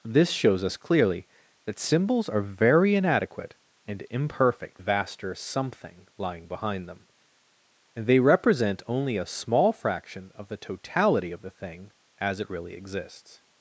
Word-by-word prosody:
This 150 +10 +4
shows 95 0 +3
us 95 0 -3
clearly - - +2 0.4
that - - -8
symbols 200 +9 +1
are 105 - -1
very 115 - +4
inadequate 185 -5 0 0.3
and 105 -2 -9
imperfect 125 -5 -1
vaster 100 -1 -3
"something" 120 -8 -7
lying 90 -3 -8
behind 95 -3 -6
them, - - -19 0.9
and 115 -2 -8
they 130 +1 +7
represent 125 - +4
only 125 -1 -2
a 90 - -5
small - - +2
fraction 95 -1 -6
of 105 -1 -16
the - - -9
totality 90 -1 0
of 85 - -12
the 95 - -12
thing 95 +1 -15 0.3
as 100 +1 -3
it 105 - -6
really 85 -2 -9
exists. 95 +2 -12
100 Hz, 145 wpm, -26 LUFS, 95-130 Hz, 0.9 s, they